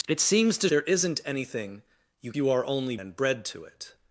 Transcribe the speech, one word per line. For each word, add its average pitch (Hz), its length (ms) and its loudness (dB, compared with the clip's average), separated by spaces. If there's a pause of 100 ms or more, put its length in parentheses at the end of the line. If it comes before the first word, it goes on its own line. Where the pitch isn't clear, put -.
It 156 120 0
seems 220 400 4
to 196 100 2
there 147 140 4
isn't 170 420 0
anything 117 600 -6 (380)
you 120 120 -10
you 139 160 2
are 127 160 2
only 131 320 -2
and 95 200 -12
bred 131 300 0
to - 180 -12
it. - 300 -20 (160)